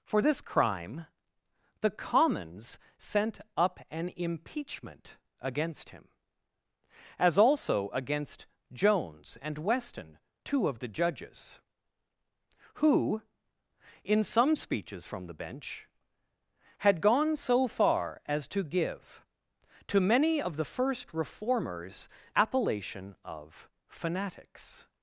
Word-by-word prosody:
For 210 - +2
this 295 +5 +3
crime 110 - 0 0.8
the - - +3
commons 95 +9 0 0.2
sent 210 0 -1 0.2
up 180 +1 +2
an 165 +3 -4
impeachment 175 - -7 0.2
against 150 +5 -4
him; - - -19 1.1
as 180 0 +4
also 210 - +5
against 145 +3 -4 0.2
Jones 125 - +1
and 150 +1 -5
Weston, 175 - -2 0.2
two 275 -6 +1
of 130 -6 -3
the 125 - -5
judges, 170 +10 -4 1.1
who, 290 -7 +3 0.8
in 215 +1 +3
some 245 +9 +4
speeches - - -4
from - - -8
the - - -11
bench, - - -9 0.9
had 200 -5 +5
gone 290 +9 +5
so 255 -3 +3
far 330 +8 +1
as 150 0 -2
to 200 -1 -1
give 180 - -3 0.6
to 200 - +4
many 275 - +4
of 180 - -4
the 155 +1 -1
first 255 - -2
reformers 160 - -3 0.3
appellation 105 - +1
of 75 +1 -13 0.2
fanatics. 180 +3 -7
180 Hz, 105 wpm, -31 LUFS, -, 1.1 s, also